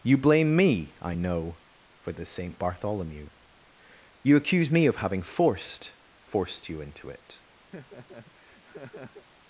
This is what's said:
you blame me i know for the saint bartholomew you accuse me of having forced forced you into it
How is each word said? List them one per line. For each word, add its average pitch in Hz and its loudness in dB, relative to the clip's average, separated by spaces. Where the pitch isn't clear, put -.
you 131 4
blame 151 4
me 127 2
i 87 -6
know 85 -2
for 87 -10
the 82 -10
saint 90 -8
bartholomew 90 -6
you 143 6
accuse 151 2
me 165 6
of 127 4
having 95 -2
forced - -2
forced - -4
you 80 -8
into 71 -14
it - -18